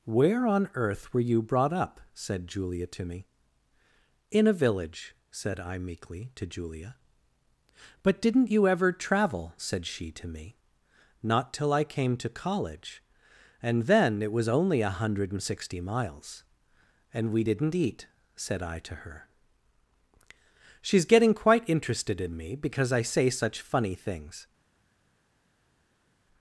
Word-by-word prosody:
'Where 155 - +3
on 200 -3 +2
earth 105 -5 -3
were 125 - +3
you 120 -1 +2
brought 130 +6 +1
up?' 185 - -3
said 95 -4 -7
Julia 90 -1 -6
to 95 - -10
me. 90 +2 -11 1.0
'In 215 +1 +6
a 220 - +7
village,' 95 - -1 0.2
said - - -6
I 90 +2 -8
meekly, 90 +5 -12
to 100 - -8
Julia. 85 +6 -11 1.1
'But 195 0 +3
didn't 230 +3 +4
you 215 -2 +5
ever 185 0 +4
travel?' 180 - 0
said 95 -5 -5
she 85 -1 -7
to 85 - -13
me. 80 -2 -14 0.6
'Not 115 +4 0
till 145 0 0
I 145 +1 +4
came 135 -5 -1
to 120 -1 -6
college, 145 - -6 0.6
and 115 0 0
then 180 - +5
it 105 - -2
was 115 0 0
only 145 +3 +3
a 100 -2 0
hundred 100 -1 -3
and 100 0 -5
sixty 90 -2 -6
miles 90 - -6 0.7
and 115 -1 -3
we 110 0 +2
didn't 115 +9 0
eat,' 180 -2 -2 0.3
said 95 -3 -5
I 85 -2 -7
to - - -13
her. - - -16 1.5
She's 190 -5 +4
getting 230 +3 +8
quite 220 +1 +5
interested 120 - -1
in 90 -3 -5
me, 80 +11 -9
because 135 -3 -1
I 125 -2 +3
say 120 +2 +2
such 115 -3 -2
funny 100 -7 -1
things. 85 -5 -10
115 Hz, 145 wpm, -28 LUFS, -, 1.5 s, getting